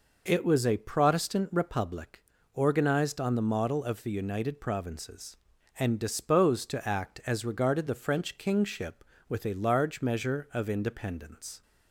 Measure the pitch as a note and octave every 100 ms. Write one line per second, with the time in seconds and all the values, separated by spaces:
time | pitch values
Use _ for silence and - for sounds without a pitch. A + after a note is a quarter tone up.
0 | _ _ - F3 F3 D3 A#2+ G#2+ - -
1 | D3 E3 - G3 F#3+ F3 E3 - F#2 E2+
2 | - - _ _ _ C3 C#3+ D3 D3 C#3+
3 | D3 - B2+ A#2+ A2 A2 A#2 D3 A#2+ A2
4 | A#2 G2+ G2 G#2 A#2+ C#3+ - G2 F2 D#2
5 | - - - - _ _ _ - B2 A2+
6 | A2 - - D#3+ F3+ A#2 - B2+ A2+ G2
7 | F#2 - - A2+ A#2 G#2+ B2+ C#3+ D3+ A#2
8 | - D3 - - G3 G3 G3+ - E2+ -
9 | - _ _ A#2 A2 F#2+ A2+ B2 D#3 -
10 | B2+ A#2 B2 C#3 - A#2+ G#2+ G#2 A2 -
11 | G2+ E2 D#2 D2 - - _ _ _